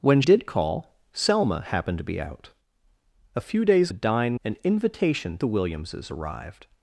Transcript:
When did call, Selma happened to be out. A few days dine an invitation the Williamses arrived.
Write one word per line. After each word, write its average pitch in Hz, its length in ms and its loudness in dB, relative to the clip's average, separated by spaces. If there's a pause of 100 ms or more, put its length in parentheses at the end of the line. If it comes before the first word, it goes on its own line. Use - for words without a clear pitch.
When 139 200 6
did 175 260 6
call, 82 480 -4 (180)
Selma 160 480 0
happened 90 380 -4
to - 60 -8
be 87 160 -6
out. 73 300 -12 (840)
A - 60 -4
few 220 240 -2
days 185 280 4
dine 120 520 0
an 110 200 -4
invitation 190 760 0
the 139 80 0
Williamses 87 640 -4
arrived. 76 580 -12 (140)